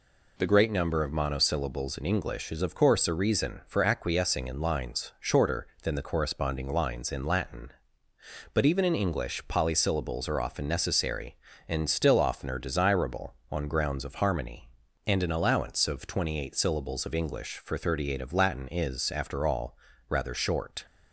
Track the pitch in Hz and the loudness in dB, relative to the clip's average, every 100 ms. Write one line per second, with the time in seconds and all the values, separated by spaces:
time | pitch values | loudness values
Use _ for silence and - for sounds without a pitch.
0 | _ _ - - 90 101 110 98 85 80 | _ _ -20 -2 6 6 6 4 2 2
1 | 73 76 73 71 - 76 69 67 67 - | 2 0 0 2 0 0 -2 -2 -4 -4
2 | 80 104 64 57 - 80 90 - 147 107 | 0 0 0 -6 -6 -2 -2 4 6 6
3 | - 82 104 104 62 52 - 101 95 120 | 2 2 2 2 -2 -6 -2 0 2 0
4 | 87 85 90 - 64 67 82 73 60 - | 0 2 2 -2 -4 -2 0 0 -2 -6
5 | - _ - 143 98 60 - _ 82 71 | -8 _ 2 2 4 0 -6 _ -2 -2
6 | - 82 73 - 67 65 67 80 69 58 | -2 -2 -2 -2 -2 -2 -2 0 0 -4
7 | 62 71 71 90 - 57 58 - _ _ | -6 -4 0 0 -2 -10 -14 -18 _ _
8 | _ _ - - - - 143 180 185 156 | _ _ -20 -18 -2 2 4 4 2 2
9 | 95 69 62 - - 90 82 78 - 78 | 0 0 -4 -6 -2 0 2 2 0 0
10 | 69 62 73 73 60 - 73 82 - - | -2 -6 -2 -2 -2 -4 -2 -2 0 0
11 | 67 55 53 - - - - 80 78 - | 0 -4 -8 -16 -20 -20 -4 -2 0 2
12 | 143 117 69 - 67 64 65 73 95 98 | 4 6 4 0 -4 -6 -2 2 4 4
13 | 69 - - - _ 78 73 80 76 69 | 0 -4 -10 -14 _ -4 0 0 0 -2
14 | 69 - 101 85 60 57 - - _ _ | -6 0 0 0 -4 -12 -18 -20 _ _
15 | - 95 87 82 98 123 57 - - 69 | 0 0 2 2 2 0 -2 -2 -2 -2
16 | - - 82 78 67 - 92 78 67 65 | -4 -2 -2 -2 -4 -2 0 0 -2 -6
17 | - 80 80 62 53 - - 78 90 78 | -2 -2 -2 -4 -8 -12 -6 -2 0 0
18 | 69 67 65 87 95 67 65 87 73 65 | 0 -2 -2 2 2 0 -4 -2 -2 -2
19 | - 76 71 69 76 62 58 - - - | -4 -4 -4 0 0 0 -4 -12 -20 -20
20 | _ 69 62 64 - 78 - - - _ | _ -2 -2 -4 0 -2 -4 -14 -16 _
21 | _ | _